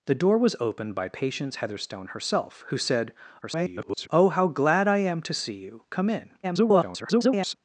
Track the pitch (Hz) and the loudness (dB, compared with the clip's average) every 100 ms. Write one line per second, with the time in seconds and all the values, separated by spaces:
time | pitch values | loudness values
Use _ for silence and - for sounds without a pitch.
0 | - 135 185 226 240 - 117 104 107 95 | -2 2 4 4 4 2 -4 -2 -6 -4
1 | 92 - 135 - 139 - 110 101 - 101 | -6 -4 -4 -4 -8 -6 -8 -6 -10 -12
2 | 95 104 - 196 - - - 131 - 123 | -12 -10 -2 -2 -2 -14 -6 -4 0 0
3 | 113 - - - 110 160 180 180 - 101 | -2 -10 -20 -16 -8 -4 -4 -6 -8 -8
4 | - 160 190 170 185 135 147 175 202 202 | 2 4 4 4 0 2 2 4 2 2
5 | 190 165 156 - - 98 95 113 _ - | 0 -4 -4 -6 -6 -10 -12 -16 _ -2
6 | 202 208 - _ 185 175 226 190 92 90 | -2 -2 -8 _ -4 2 6 6 4 -6
7 | - 226 233 208 185 - | 0 4 4 2 -2 -6